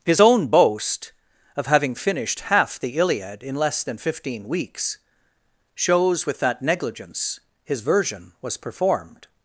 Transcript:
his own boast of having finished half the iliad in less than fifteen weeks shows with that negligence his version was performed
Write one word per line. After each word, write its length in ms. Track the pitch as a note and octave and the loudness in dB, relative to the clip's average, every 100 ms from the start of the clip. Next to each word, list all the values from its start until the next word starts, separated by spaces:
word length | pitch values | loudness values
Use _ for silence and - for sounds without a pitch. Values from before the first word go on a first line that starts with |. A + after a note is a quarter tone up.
his 180 | - E3 | 2 6
own 280 | G#3+ A#3+ C3+ | 8 6 4
boast 640 | D3+ C3+ G#2+ - - - _ _ _ _ - | 6 6 2 -8 -8 -12 _ _ _ _ -8
of 100 | C3 | 2
having 280 | D3 C3+ | 2 2
finished 480 | A#2+ G3 E3+ A2+ - | -2 -2 -2 -4 -6
half 380 | - G3+ B2+ - | 0 2 2 -4
the 180 | B2+ C#3 | -4 0
iliad 460 | F3+ A#2+ F#2+ G#2 | 0 0 -4 -12
in 120 | C3+ C#3 | -8 -2
less 280 | D3+ - | -2 -2
than 160 | - A2+ | -6 -4
fifteen 500 | D#3+ - C#3 A#2 G2+ | -6 -6 -8 -8 -6
weeks 500 | F3 B2 - - - _ _ _ _ _ _ _ | -6 -6 -8 -8 -10 _ _ _ _ _ _ _
shows 540 | - - F3 F#3 F3 - | -6 0 2 2 0 -4
with 140 | C3 | -2
that 220 | C3 A#2 | -2 -2
negligence 800 | C3+ F3 B2 A2 F2+ - - - _ _ | -2 -2 -4 -8 -14 -8 -8 -10 _ _
his 160 | - C3 | -6 -4
version 540 | A2 G3 F3+ F#2+ F#2 _ | 0 0 0 -8 -16 _
was 160 | B2 - | -10 -8
performed 680 | - - F#3+ B2 E2 - - _ | -10 -2 0 0 -4 -20 -20 _